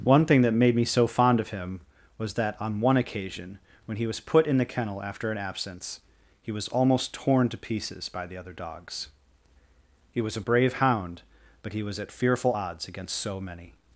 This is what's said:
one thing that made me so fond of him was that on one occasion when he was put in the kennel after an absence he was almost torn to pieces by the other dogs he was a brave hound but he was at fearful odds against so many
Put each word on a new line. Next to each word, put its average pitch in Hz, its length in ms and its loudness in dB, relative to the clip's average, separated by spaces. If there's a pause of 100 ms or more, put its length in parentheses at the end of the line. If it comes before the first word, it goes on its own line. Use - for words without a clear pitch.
one 139 220 6
thing 147 160 6
that 120 120 4
made 120 220 6
me 117 100 2
so 120 200 4
fond 123 340 4
of 104 100 -4
him 92 320 -8 (360)
was 107 160 -6
that 107 260 -2
on 107 200 -4
one 127 180 4
occasion 95 600 -6 (260)
when 110 120 -8
he 113 100 -2
was 110 120 -6
put 160 280 4
in 139 100 2
the 127 80 4
kennel 104 380 -6
after 101 280 -6
an 107 60 -4
absence 95 640 -10 (440)
he - 80 -8
was 104 160 -6
almost 127 460 2
torn 131 360 2
to 113 80 -6
pieces - 520 -8
by 90 160 -8
the 90 120 -14
other 90 160 -14
dogs 85 560 -12 (1000)
he 117 100 -2
was 107 140 -4
a 110 60 -6
brave 123 360 2
hound 104 460 0 (420)
but 107 100 -8
he 107 100 -4
was 101 160 -8
at 101 120 -8
fearful 123 420 2
odds 92 360 -6
against 92 320 -10
so 98 220 -6
many 87 360 -14 (180)